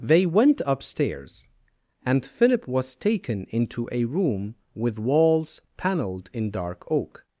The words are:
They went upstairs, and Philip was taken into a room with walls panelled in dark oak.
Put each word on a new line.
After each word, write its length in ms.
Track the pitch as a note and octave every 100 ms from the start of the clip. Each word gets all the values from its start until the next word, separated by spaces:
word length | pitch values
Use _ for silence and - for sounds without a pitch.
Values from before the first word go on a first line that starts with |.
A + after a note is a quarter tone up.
They 220 | A2+ E3
went 380 | F#3 F3 C#4 C#4+
upstairs, 800 | C#3 C3+ - - B2 C#2+ C#2 - - _ _ _ _ _
and 220 | B2+ C3+
Philip 420 | - - B3 B3 C3
was 280 | C3 B2+
taken 500 | - G3+ A3+ - G#2 -
into 380 | A#2 A#2 - A#2
a 140 | B2
room 500 | A#2 D#3 F3 G2 G2+ - _
with 240 | - A#2 A2
walls 640 | A2+ D3 D#3+ D#3+ D#3+ - _ -
panelled 540 | F#3 F#3 G2+ F#2 -
in 160 | A#2+ G#2+
dark 420 | G2+ F2 F2 -
oak. 320 | D#3 F#2 - _ _